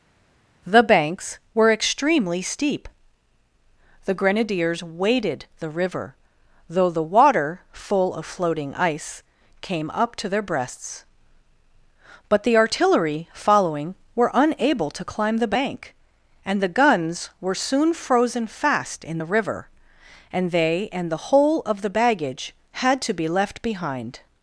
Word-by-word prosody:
The 230 +6 +8
banks 180 -6 +2 0.2
were 225 0 +7
extremely 225 - +1
steep. 285 +10 -3 1.2
The 195 - 0
Grenadiers 190 -3 0
waded 195 +10 -1
the 165 -2 -8
river, 180 +3 -5 0.5
though 180 +1 +2
the 165 -1 -2
water, 180 - +4
full 185 -3 -1
of 160 -1 -9
floating 160 -6 -4
ice, 165 -3 -3 0.4
came 160 -4 -5
up 235 +1 -1
to 210 - -6
their 210 +2 0
breasts; 155 -11 -6 1.3
but 210 -1 +3
the 235 -2 +3
artillery 220 - +3
following 180 -5 +2 0.2
were 240 0 +3
unable 270 - +2
to 185 - -9
climb 215 +3 -2
the 235 -3 -1
bank, 270 - -3 0.5
and 195 +1 -1
the 190 -3 -2
guns 195 - +3
were 190 +1 -3
soon 285 - +1
frozen 245 -6 0
fast 285 +6 -2
in 160 +2 -8
the 160 0 -5
river, 215 +6 -2 0.6
and 180 -1 -1
they 170 +4 +1
and 180 -1 -5
the 160 -1 -7
whole 290 +3 +5
of 215 -1 -4
the 215 - -1
baggage 205 - -1 0.2
had 260 +1 +1
to 225 - -1
be 165 -4 -4
left 195 +4 -2
behind. 140 - -6
195 Hz, 135 wpm, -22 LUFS, 170-235 Hz, 1.3 s, The